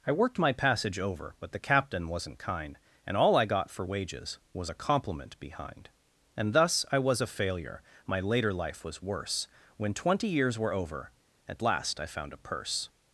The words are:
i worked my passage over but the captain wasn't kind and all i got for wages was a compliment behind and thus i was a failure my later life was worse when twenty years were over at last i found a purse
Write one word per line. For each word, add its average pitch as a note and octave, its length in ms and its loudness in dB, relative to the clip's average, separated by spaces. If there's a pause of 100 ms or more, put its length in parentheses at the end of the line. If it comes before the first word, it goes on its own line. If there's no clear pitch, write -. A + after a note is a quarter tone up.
i C#3 60 2
worked G#3 280 2
my D#3 120 4
passage A2+ 460 2
over F#2 420 -4
but E2+ 120 -10
the G#2 80 -6
captain C3+ 480 2
wasn't E2+ 320 -6
kind D#2 380 -6 (280)
and F#2+ 120 -2
all E3+ 180 6
i A#2+ 120 6
got G2+ 240 2
for F#2+ 140 -6
wages F#2 560 -4 (140)
was F2+ 160 -4
a E2 60 -6
compliment G2+ 680 -2
behind - 480 -14 (480)
and G#2+ 160 2
thus D#3+ 400 4
i C#3 60 4
was C3 220 4
a B2 60 2
failure F#2 560 -4 (240)
my F#2+ 140 2
later G#2+ 320 2
life E2+ 320 -4
was D#2+ 180 -8
worse - 460 -4 (300)
when G#2 160 0
twenty F#3+ 340 2
years C3 300 2
were A2 160 0
over D#2 400 -4 (360)
at - 120 -8
last G2+ 380 0
i D#2 80 -4
found D2 260 -8
a - 60 -16
purse - 520 -6 (220)